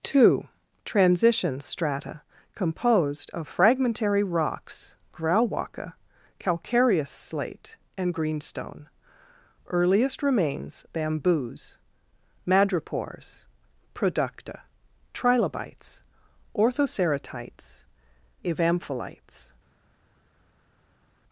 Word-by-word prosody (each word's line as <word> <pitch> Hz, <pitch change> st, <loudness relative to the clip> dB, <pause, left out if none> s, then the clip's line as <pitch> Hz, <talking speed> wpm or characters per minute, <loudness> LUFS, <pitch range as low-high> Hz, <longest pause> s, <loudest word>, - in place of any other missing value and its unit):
Two, 275 Hz, -3 st, +5 dB, 0.3 s
Transition 185 Hz, -, +4 dB
strata, 150 Hz, 0 st, -4 dB, 0.3 s
composed 170 Hz, -, +1 dB
of 165 Hz, -3 st, -7 dB
fragmentary 220 Hz, -1 st, +3 dB
rocks 170 Hz, -5 st, -3 dB, 0.2 s
(grauwacke), 185 Hz, +9 st, -1 dB, 0.5 s
calcareous 185 Hz, -, +2 dB
slate 445 Hz, -, -8 dB, 0.2 s
and 180 Hz, -1 st, 0 dB
greenstone, 155 Hz, -2 st, -5 dB, 0.8 s
earliest 195 Hz, +11 st, +2 dB
remains: 195 Hz, -, -1 dB
bamboos, 155 Hz, -4 st, -1 dB, 0.7 s
madrepores, 190 Hz, -2 st, 0 dB, 0.5 s
producta, -, -, -2 dB, 0.5 s
trilobites, 245 Hz, -1 st, -1 dB, 0.5 s
orthoceratites, 190 Hz, -, -1 dB, 0.6 s
evamphalites). 160 Hz, -, -3 dB
175 Hz, 55 wpm, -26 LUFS, 155-225 Hz, 0.8 s, Two